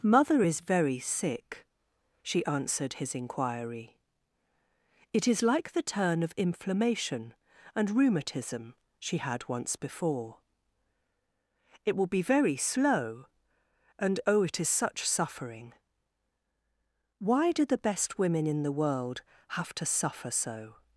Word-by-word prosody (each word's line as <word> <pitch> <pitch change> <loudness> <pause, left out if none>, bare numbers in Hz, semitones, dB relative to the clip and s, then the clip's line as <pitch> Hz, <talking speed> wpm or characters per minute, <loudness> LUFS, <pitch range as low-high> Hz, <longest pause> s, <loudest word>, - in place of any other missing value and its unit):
"Mother 265 +4 +7
is 165 -3 +2
very 170 -8 +2
sick," 130 - -4 0.6
she 175 - 0
answered 140 -2 -1
his 140 -3 -5
inquiry. 120 -3 -6 1.1
"It 220 +2 +2
is 235 -1 +4
like 240 +10 +2
the 340 - 0
turn 175 - 0
of 165 - -3
inflammation 190 - -1 0.4
and 215 -2 +1
rheumatism 135 - 0 0.2
she 175 - -3
had 130 -4 -5
once 120 -1 -2
before. 140 -6 -5 1.4
It 205 -2 0
will 195 -1 +2
be 190 +1 +1
very 260 - +4
slow, 135 - +1 0.7
and 195 -1 0
oh, 205 0 +5
it 170 - -2
is 170 -3 +1
such - - +2
suffering! 115 -1 -2 1.4
Why 255 - +3
do 310 -3 +3
the 255 -3 0
best 205 -2 0
women 165 -4 +2
in 150 -1 0
the 145 0 -2
world 130 -5 -1 0.3
have - - -5
to - - -5
suffer - - 0
so?" 110 -1 -3
165 Hz, 125 wpm, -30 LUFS, 125-210 Hz, 1.4 s, Mother